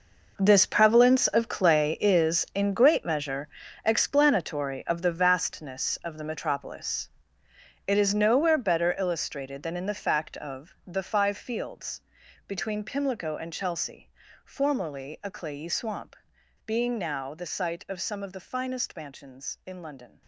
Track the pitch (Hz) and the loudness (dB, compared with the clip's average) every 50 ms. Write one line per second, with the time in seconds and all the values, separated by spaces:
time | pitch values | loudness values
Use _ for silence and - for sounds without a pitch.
0 | _ _ _ _ _ _ _ - 196 202 208 190 - - - - 214 214 220 240 | _ _ _ _ _ _ _ 2 6 6 8 6 6 2 4 6 6 8 8 8
1 | 240 247 254 254 - - - 233 226 - - - 196 170 156 151 151 151 160 - | 8 8 6 4 2 2 0 0 0 0 -2 4 6 6 6 6 4 2 0 2
2 | - 208 190 170 160 160 170 - - - _ 202 202 202 190 190 247 294 339 262 | 2 4 4 4 4 2 0 -2 -4 -4 _ -2 0 0 4 6 6 6 6 4
3 | - 180 160 151 143 147 135 135 147 _ - - - - - - _ 220 220 - | 0 -2 -2 -2 -2 -4 -6 -6 -6 _ -14 -20 -20 -20 -20 -2 _ 0 0 0
4 | - - - 285 294 294 254 185 - - - 147 143 139 135 131 - - 170 170 | -2 2 4 4 4 6 4 2 0 -2 -4 -2 -2 -2 -4 -6 -2 -2 -2 2
5 | 170 175 170 160 180 180 180 180 - - - - 156 139 131 127 - - - - | 0 0 2 4 4 4 4 2 0 -6 -8 -8 -10 -10 -8 -6 -6 -6 -6 -6
6 | - 170 156 156 151 156 156 - - 160 143 143 - - - - - - - - | -6 -10 -8 -6 -6 -6 -6 -4 -2 -2 -2 -2 -4 -10 -12 -8 -6 -6 -6 -6
7 | - _ _ _ _ _ _ _ _ _ _ - - - _ _ _ - 202 208 | -8 _ _ _ _ _ _ _ _ _ _ -20 -20 -20 _ _ _ 0 2 2
8 | 202 196 202 208 208 214 233 277 320 330 311 294 208 196 170 165 170 175 180 - | 4 2 2 2 4 4 4 4 4 4 2 2 2 0 2 2 2 0 2 0
9 | 190 180 170 - - - - 143 135 131 135 139 151 165 175 175 185 196 202 - | 0 -2 0 -2 -4 -6 -6 -8 -8 -8 -10 -6 -6 -4 -4 -2 -4 -4 -6 -2
10 | - 185 156 151 151 - - - - 147 135 131 151 - _ _ _ 185 170 190 | -2 0 0 0 -2 -4 -12 -10 -8 -8 -8 -10 -12 -18 _ _ _ -6 -6 -6
11 | 185 - - 208 202 202 202 - - - 240 202 143 120 95 _ - - - - | -4 0 0 2 2 2 -2 -4 -8 -6 -4 -4 -4 -6 -8 _ -10 -12 -12 -12
12 | _ _ _ _ _ - - _ _ - 196 185 - 220 214 214 208 - - 277 | _ _ _ _ _ -20 -20 _ _ -8 -6 -6 -4 -4 -4 -4 -6 -4 -4 -2
13 | 285 277 240 208 - 156 156 - 160 170 160 - 196 180 175 165 - - - - | 0 0 -2 -2 -4 -6 -4 -4 -8 -8 -8 -4 -4 -4 -2 -4 -6 -8 -10 -16
14 | - _ _ _ - - - - _ _ - - 277 285 285 240 180 156 143 139 | -20 _ _ _ -20 -20 -20 -20 _ _ -2 0 0 2 2 0 -2 -4 -4 -8
15 | 135 139 151 - - 196 - - - 156 143 143 151 170 - - - 220 202 143 | -8 -10 -12 -8 -10 -10 -8 -6 -8 -6 -6 -6 -6 -6 -6 -4 -4 -4 -6 -6
16 | - - - - _ _ _ _ _ _ _ _ _ - 220 233 240 240 240 220 | -8 -12 -20 -20 _ _ _ _ _ _ _ _ _ -2 0 0 0 0 -2 -2
17 | 180 156 147 139 135 135 156 170 180 - - - 185 170 170 170 - - 196 175 | -2 -2 -4 -4 -4 -6 -8 -8 -8 -8 -4 -4 -4 -4 -4 -6 -8 -10 -8 -6
18 | - - 214 202 196 190 180 190 - _ - 254 254 262 254 254 - - - 170 | -6 -6 -6 -6 -6 -8 -10 -12 -12 _ -6 -4 -4 -4 -4 -4 -6 -8 -8 -10
19 | 151 143 135 - 147 135 127 131 - - - _ _ - 185 185 170 156 143 127 | -10 -10 -12 -14 -16 -16 -16 -12 -12 -12 -12 _ _ -12 -12 -10 -10 -12 -12 -14
20 | 123 - _ _ _ | -18 -20 _ _ _